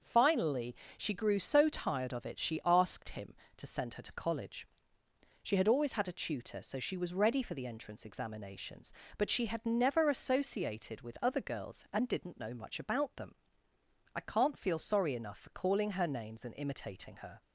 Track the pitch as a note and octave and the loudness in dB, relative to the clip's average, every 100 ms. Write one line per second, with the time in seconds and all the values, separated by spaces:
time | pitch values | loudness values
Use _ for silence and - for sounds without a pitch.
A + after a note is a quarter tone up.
0 | - A#3 C#4 D4+ D#3+ C3 A#2+ - - - | 4 4 6 4 0 0 -4 -8 -18 -6
1 | - F#3+ G#3+ G3+ - D4 D#4 - - C#3 | -4 0 2 2 6 6 6 2 -2 -2
2 | B2+ B2 A#2+ - - D#3+ F3 F3 F3+ - | -2 -4 -6 -4 -2 0 6 6 6 2
3 | - - G2+ - - - C#3+ - A#2+ - | 0 -8 -10 -14 -20 -8 -4 -2 -4 -6
4 | - - E3 D3+ G2 - - _ _ _ | -10 -4 -2 -2 -4 -12 -16 _ _ _
5 | _ _ - _ - F#3+ F#3+ C4+ D4 - | _ _ -20 _ 0 4 6 6 4 0
6 | E3 - - C#3 - F#2+ - C3 - F#3 | -2 -2 -2 -2 -4 -8 -6 -4 -2 -2
7 | F3 F3+ G#3+ C4+ - C#3 B2 A2+ - G#2 | -2 2 2 2 -2 -4 -6 -8 -10 -10
8 | G#2+ - A#2 G#2+ G2+ G2 - - - - | -8 -6 -6 -6 -8 -8 -10 -8 -12 -12
9 | - - G#3 - A3+ A3+ A3+ A#3 B3 D#4+ | -18 -4 0 2 0 -2 0 2 4 4
10 | D#4 C#4 - C4 C4+ A3 C#3 A2 - A2 | 4 2 4 2 2 -2 -2 -4 -6 -8
11 | A#2+ - B3+ C4+ - A2+ G2 - - A3 | -8 0 0 0 -2 -4 -2 -4 -2 -2
12 | B3 E3+ D#3 B2+ A2+ A#2+ G#2+ - C3+ B3 | 0 0 -2 -8 -8 -6 -8 -8 -4 -2
13 | D4 - F#2 _ _ _ _ _ _ _ | -2 -4 -12 _ _ _ _ _ _ _
14 | _ - - G#3+ C#4 - F#3+ D#3+ - G#3 | _ -10 -2 2 2 2 -2 0 2 2
15 | E3+ B2 A2 - - - F#3 G3+ G#3 F#3 | 2 -2 -6 -10 -16 -4 0 2 0 0
16 | F3 C3 A2 A2 - - C#3+ C#3 - F#2 | 0 0 -4 -8 -8 -4 -4 -4 -8 -10
17 | - F#2+ F#2+ F2+ _ | -12 -10 -14 -14 _